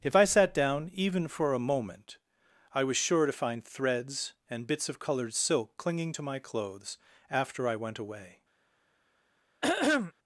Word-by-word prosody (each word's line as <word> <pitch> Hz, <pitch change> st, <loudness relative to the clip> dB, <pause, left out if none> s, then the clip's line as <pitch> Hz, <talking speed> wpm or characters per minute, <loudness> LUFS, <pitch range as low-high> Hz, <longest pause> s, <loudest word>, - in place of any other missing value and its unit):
If -, -, -1 dB
I 200 Hz, +1 st, +11 dB
sat 195 Hz, -2 st, +6 dB
down 145 Hz, +2 st, +1 dB
even 190 Hz, -3 st, 0 dB
for 150 Hz, -2 st, 0 dB
a 130 Hz, -, +1 dB
moment 120 Hz, -6 st, -3 dB, 0.6 s
I 135 Hz, -, +2 dB
was 130 Hz, -2 st, +1 dB
sure 165 Hz, -4 st, +4 dB
to -, -, +1 dB
find 115 Hz, -3 st, -4 dB
threads 130 Hz, +2 st, -2 dB, 0.2 s
and 120 Hz, -1 st, -7 dB
bits 150 Hz, +3 st, -1 dB
of 145 Hz, -, -7 dB
colored 125 Hz, -7 st, -3 dB
silk 115 Hz, 0 st, +1 dB
clinging 165 Hz, -2 st, -3 dB
to 155 Hz, -, -7 dB
my 135 Hz, -2 st, -5 dB
clothes 100 Hz, -5 st, -7 dB, 0.3 s
after 130 Hz, -1 st, -1 dB
I 115 Hz, -, 0 dB
went 110 Hz, 0 st, -7 dB
away. 105 Hz, -4 st, -12 dB
135 Hz, 160 wpm, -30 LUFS, 115-155 Hz, 0.6 s, I